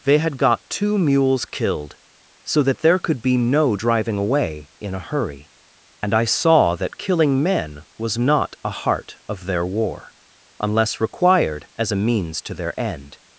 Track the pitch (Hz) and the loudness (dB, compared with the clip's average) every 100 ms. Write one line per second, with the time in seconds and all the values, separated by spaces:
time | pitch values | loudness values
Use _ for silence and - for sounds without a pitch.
0 | - 151 160 139 135 117 _ - 208 208 | 4 2 2 2 2 2 _ -4 0 2
1 | 156 139 135 131 - - 110 82 73 - | 2 4 4 2 -2 -4 -2 -2 -6 -14
2 | _ _ _ _ - 151 131 127 160 180 | _ _ _ _ -2 2 2 2 2 2
3 | - 131 131 127 120 143 147 101 117 117 | 0 -2 2 2 2 2 2 2 2 0
4 | 107 101 101 143 95 78 73 _ 101 92 | 0 -2 0 0 -2 -6 -14 _ -8 -8
5 | 90 147 95 69 71 _ _ _ _ _ | -4 -4 -4 -6 -18 _ _ _ _ _
6 | 104 110 120 - 165 160 90 85 92 - | -2 0 0 0 4 4 4 0 -4 -6
7 | - 175 151 135 165 175 78 73 - - | -2 0 2 2 0 -2 -4 -12 -16 -8
8 | 113 113 123 147 - - 110 - 135 92 | -4 0 0 2 0 -4 -8 -4 -2 -2
9 | - - - 98 90 87 90 101 104 80 | -4 -18 -10 -8 -2 -2 0 -2 -2 -4
10 | - _ _ _ _ _ 104 110 113 - | -14 _ _ _ _ _ 0 0 0 -2
11 | 110 - 180 185 87 76 - - 110 98 | -4 2 4 4 2 -4 -10 -6 -2 0
12 | 110 117 82 80 - 87 85 - 117 78 | 0 0 -2 -8 -10 -6 -6 -4 -6 -6
13 | 69 - _ | -12 -20 _